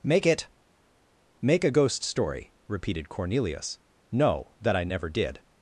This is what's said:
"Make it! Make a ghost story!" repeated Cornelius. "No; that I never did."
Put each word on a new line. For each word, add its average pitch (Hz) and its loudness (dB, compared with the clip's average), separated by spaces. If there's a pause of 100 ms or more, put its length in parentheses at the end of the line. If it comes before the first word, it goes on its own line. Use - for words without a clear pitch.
"Make 175 2
it! 160 2 (960)
Make 165 4
a 147 4
ghost 139 2
story!" 73 -4 (140)
repeated 90 -4
Cornelius. 95 -4 (320)
"No; 110 0
that 104 2
I 87 0
never 87 -4
did." 78 -4 (200)